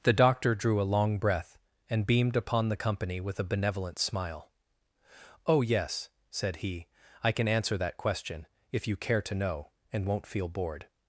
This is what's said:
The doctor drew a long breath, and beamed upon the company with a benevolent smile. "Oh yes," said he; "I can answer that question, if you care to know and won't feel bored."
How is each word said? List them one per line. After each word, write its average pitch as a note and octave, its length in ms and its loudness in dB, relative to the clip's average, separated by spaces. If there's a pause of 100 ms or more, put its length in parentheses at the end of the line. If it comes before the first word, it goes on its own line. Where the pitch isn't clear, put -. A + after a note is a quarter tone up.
The A#2+ 100 4
doctor B2+ 420 4
drew G#2+ 260 2
a - 20 2
long G#2 360 2
breath, F#2+ 380 0 (320)
and G#2+ 180 0
beamed A#2+ 280 4
upon A2+ 340 0
the G#2+ 80 -2
company F#2 440 -4
with F#2+ 200 -6
a G2+ 40 -2
benevolent G2 540 -2
smile. E2+ 520 -6 (960)
"Oh D#3 160 4
yes," A2 480 -2 (200)
said - 280 -4
he; F2+ 300 -6 (340)
"I A#2 100 2
can A2+ 160 0
answer A2 300 0
that F2 200 -4
question, E2+ 480 -4 (260)
if A2+ 160 -4
you G#2 80 -2
care A2 260 0
to - 120 -8
know F#2 380 -4 (200)
and G2+ 140 -2
won't G2+ 200 -2
feel F#2 220 -4
bored." E2+ 380 -6 (240)